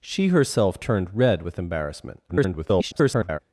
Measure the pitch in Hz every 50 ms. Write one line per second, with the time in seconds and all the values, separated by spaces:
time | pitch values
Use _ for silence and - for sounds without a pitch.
0 | - - - - 190 190 180 165 135 - - - 107 95 87 - - - 113 98
1 | 92 87 98 110 127 123 101 80 82 87 - - 90 85 85 80 76 73 73 -
2 | - 58 - - _ _ 90 147 135 92 85 76 82 - 101 90 - - - -
3 | 151 131 - 123 104 90 78 76 _ _